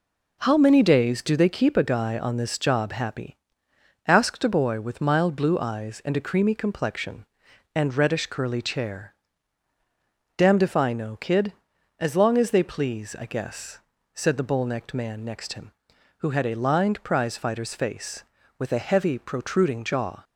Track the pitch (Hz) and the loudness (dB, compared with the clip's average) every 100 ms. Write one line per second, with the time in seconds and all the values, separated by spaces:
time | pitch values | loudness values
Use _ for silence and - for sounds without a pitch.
0 | _ _ _ _ - 302 277 277 190 139 | _ _ _ _ 2 6 8 8 8 6
1 | 120 123 - 151 175 - 269 247 139 120 | 4 -2 0 4 4 4 2 2 0 0
2 | 113 113 120 120 117 - - 123 107 120 | -2 -2 -4 -2 -4 -2 0 0 -2 -4
3 | 113 113 120 _ _ _ _ _ _ _ | -6 -8 -16 _ _ _ _ _ _ _
4 | - 180 240 - 240 185 127 110 110 - | 4 4 4 -2 0 2 0 -2 -6 -2
5 | 147 151 175 135 147 175 117 107 107 113 | 0 2 2 0 0 0 -2 -6 -8 -8
6 | - 143 - 185 202 220 208 - 113 - | -4 -4 -2 0 0 0 -4 -4 -6 -4
7 | - - - _ _ - _ 156 147 127 | -10 -12 -20 _ _ -20 _ -2 0 2
8 | 147 160 - - 127 120 - 143 113 98 | 0 0 -4 -6 -4 -4 -4 -6 -6 -8
9 | 107 _ _ _ _ _ _ _ _ _ | -14 _ _ _ _ _ _ _ _ _
10 | _ _ _ - 185 196 180 160 131 117 | _ _ _ 4 4 6 4 2 0 -2
11 | 110 113 - 180 208 _ _ _ _ _ | -8 -10 0 0 0 _ _ _ _ _
12 | 160 156 214 240 233 196 175 - 135 113 | -2 4 4 4 4 2 0 -4 -4 -4
13 | 104 - 117 117 101 - - - _ _ | -10 -12 -8 -6 -8 -12 -16 -20 _ _
14 | _ - 165 135 131 135 123 117 - 127 | _ -2 -2 0 -2 -2 -2 -4 -6 -6
15 | 117 107 113 110 - - 107 _ _ _ | -6 -8 -10 -10 -12 -14 -16 _ _ _
16 | _ _ 156 139 123 113 127 160 202 208 | _ _ -2 -2 -2 -2 0 2 0 -2
17 | - 151 120 - 120 113 113 - 120 - | -2 0 0 -4 -6 -6 -8 -4 -4 -4
18 | - - _ _ _ _ 131 120 - 190 | -14 -14 _ _ _ _ -4 -2 0 0
19 | 185 123 - 127 - 190 175 117 113 135 | 0 -4 -6 -8 -2 2 2 0 -4 -2
20 | 101 - _ | -4 -8 _